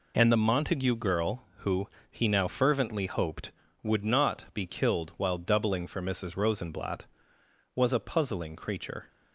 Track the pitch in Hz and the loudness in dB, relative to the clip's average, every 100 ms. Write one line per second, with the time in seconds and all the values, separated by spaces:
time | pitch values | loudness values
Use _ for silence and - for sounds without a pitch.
0 | _ - 117 113 110 123 156 151 127 117 | _ 4 6 6 4 2 0 0 0 0
1 | 107 87 85 123 - - 101 92 98 - | 0 2 0 -4 -10 -6 0 0 -2 -12
2 | _ - 113 101 90 - 139 139 117 107 | _ -2 2 2 0 2 2 2 0 -2
3 | 95 - 85 - - _ _ _ 107 107 | -2 -2 -2 -4 -12 _ _ _ 0 0
4 | 104 127 135 90 - - 92 - 127 92 | 2 2 2 -2 -8 -8 -6 0 0 0
5 | 80 - 95 90 87 107 107 92 87 95 | -4 -2 -2 -2 2 2 2 -2 -2 -4
6 | 90 90 90 95 107 107 87 78 87 85 | -4 -4 -6 0 0 0 -4 -6 -6 -8
7 | - _ _ _ _ _ _ - 123 120 | -10 _ _ _ _ _ _ 0 2 2
8 | - 170 143 90 80 80 - 98 - - | 0 0 0 -2 -6 -8 -6 -6 -6 -10
9 | - _ _ | -12 _ _